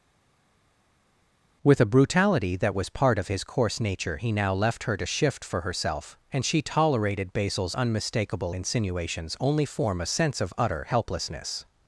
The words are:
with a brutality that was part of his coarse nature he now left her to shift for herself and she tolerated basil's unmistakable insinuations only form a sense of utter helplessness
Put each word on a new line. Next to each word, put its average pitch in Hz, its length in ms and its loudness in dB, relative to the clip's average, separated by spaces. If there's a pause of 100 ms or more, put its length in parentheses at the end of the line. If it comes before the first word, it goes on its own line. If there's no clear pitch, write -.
(1600)
with 139 200 8
a 104 100 4
brutality 139 640 4
that 98 180 0
was 95 140 -2
part 123 300 2
of 92 100 -4
his 95 160 -2
coarse - 360 0
nature 95 360 -2
he 113 160 -4
now 101 220 2
left 104 300 0
her 110 120 -2
to 92 80 -4
shift - 400 0
for 95 160 -4
herself 82 580 -4 (140)
and 131 100 0
she 151 200 0
tolerated 104 720 0
basil's 98 420 -2
unmistakable 107 800 -2
insinuations 90 840 -4
only 147 280 0
form 101 360 -2
a - 60 -4
sense 156 340 0
of 92 160 -2
utter 90 280 -2
helplessness - 800 -4 (220)